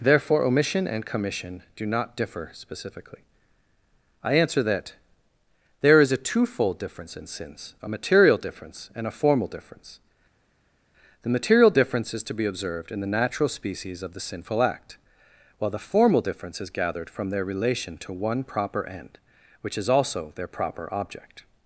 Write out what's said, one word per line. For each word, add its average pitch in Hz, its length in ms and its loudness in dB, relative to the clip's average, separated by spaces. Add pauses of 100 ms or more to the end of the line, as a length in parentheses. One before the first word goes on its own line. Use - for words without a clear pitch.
Therefore 143 420 4
omission 143 440 0
and 110 180 -6
commission 95 560 -6 (140)
do 110 100 -8
not 113 320 -4
differ 90 360 -6
specifically. - 680 -14 (1040)
I 120 100 0
answer 151 300 2
that, 104 300 -2 (880)
There 151 200 8
is 135 100 4
a 131 120 -2
twofold 120 560 0
difference 90 360 -10
in 80 120 -14
sins; - 560 -14
a - 60 -8
material 143 500 4
difference - 580 -12
and 113 100 -6
a 107 60 -4
formal 135 360 2
difference: - 520 -16 (1200)
the 113 60 -4
material 214 420 6
difference 123 420 2
is 110 120 -6
to 113 100 -6
be 107 100 -2
observed 90 460 -6
in 107 80 -6
the 98 160 -2
natural 127 340 0
species 92 540 -8
of 87 100 -10
the 95 60 -12
sinful 101 420 -4
act; - 380 -2 (600)
while 104 120 -2
the 104 160 -8
formal 202 340 6
difference 90 400 -8
is 92 80 -8
gathered 85 400 -4
from 98 220 -6
their 98 140 -2
relation 98 540 -4
to 95 260 -8
one 120 180 -2
proper 101 460 -4
end, 82 300 -14 (420)
which 110 180 -6
is 95 100 -4
also 107 460 0
their 90 140 -8
proper - 440 -6
object. - 520 -10 (200)